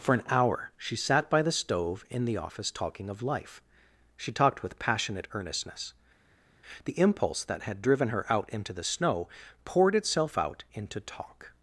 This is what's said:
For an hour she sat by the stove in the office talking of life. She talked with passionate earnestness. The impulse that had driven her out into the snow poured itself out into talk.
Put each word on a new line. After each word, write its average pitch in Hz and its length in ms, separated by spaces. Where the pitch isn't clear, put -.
For 131 140
an 110 140
hour 123 480
she - 180
sat 143 340
by 156 140
the 165 80
stove 90 580
in 123 160
the 117 100
office 87 360
talking 92 360
of 101 140
life. 127 400
She - 140
talked 139 320
with - 160
passionate 107 520
earnestness. - 640
The - 160
impulse 165 460
that - 180
had 101 180
driven 131 280
her 104 260
out 104 160
into 107 240
the 87 100
snow 107 460
poured 190 300
itself 165 460
out 76 240
into 104 280
talk. - 500